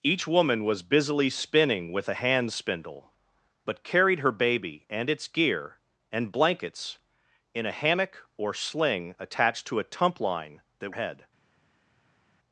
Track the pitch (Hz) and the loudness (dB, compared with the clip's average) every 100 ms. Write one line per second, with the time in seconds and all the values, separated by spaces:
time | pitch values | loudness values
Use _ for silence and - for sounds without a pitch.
0 | 143 185 - 175 160 113 107 101 87 147 | 0 0 2 4 4 2 2 -2 2 2
1 | 147 147 147 - - 156 151 101 85 95 | 2 0 0 -2 2 4 4 0 -2 -4
2 | 104 95 127 131 120 - - 87 80 71 | -4 -2 2 2 0 -4 -4 -4 -6 -14
3 | _ _ _ _ _ _ - - - 180 | _ _ _ _ _ _ -8 -8 0 4
4 | 190 180 135 107 123 120 90 76 _ 107 | 4 4 0 2 2 2 -4 -12 _ -4
5 | 127 151 - - 156 85 71 - _ _ | -2 -4 -4 0 0 0 -6 -16 _ _
6 | _ 110 113 120 156 180 85 - - - | _ -4 -2 2 2 2 -8 -8 -12 -14
7 | _ _ _ _ _ 117 110 - 151 180 | _ _ _ _ _ -6 -6 -2 0 0
8 | 190 - - - 104 98 - 147 151 98 | -2 -6 -20 -6 -4 -4 -6 0 0 0
9 | 85 90 95 - 117 - - 113 - - | -4 -12 -10 2 2 2 -4 -4 -4 0
10 | 180 175 104 85 78 73 _ _ 101 95 | 0 2 -2 -2 -6 -18 _ _ -12 -8
11 | 98 73 _ _ _ _ _ _ _ _ | -8 -8 _ _ _ _ _ _ _ _
12 | _ _ _ _ _ | _ _ _ _ _